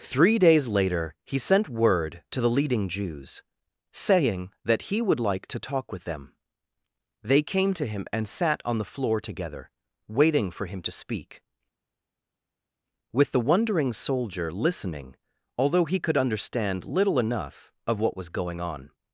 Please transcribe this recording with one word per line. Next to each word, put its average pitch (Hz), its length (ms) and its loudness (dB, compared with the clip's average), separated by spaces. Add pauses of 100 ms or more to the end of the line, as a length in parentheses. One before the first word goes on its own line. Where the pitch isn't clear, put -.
Three 202 360 4
days 160 280 8
later 90 560 2
he - 140 -4
sent 190 320 2
word 95 640 2
to 131 100 -2
the 117 80 4
leading 123 400 0
Jews 85 540 -6 (480)
saying 107 600 2 (120)
that 113 200 0
he 214 180 -2
would 180 180 2
like 101 280 0
to 120 120 -6
talk - 320 -6
with 92 120 -8
them. 73 300 -8 (880)
They 135 200 4
came 190 320 0
to 127 120 -2
him 107 260 -4
and 110 160 -2
sat 156 360 -2
on 117 140 -2
the 110 120 -4
floor 113 300 -2
together, 80 500 -8 (380)
waiting 123 440 2
for - 140 -6
him 90 180 -8
to - 80 -4
speak, - 500 -8 (1700)
with 135 180 2
the 131 80 2
wondering 160 540 2
soldier 101 580 -4
listening, 85 640 -4 (420)
although 143 280 2
he 165 160 -2
could 160 160 -2
understand 107 680 -2
little 180 320 0
enough 110 540 -4 (160)
of 110 120 -2
what 107 180 0
was 87 120 -8
going 87 300 -4
on. 78 300 -6 (240)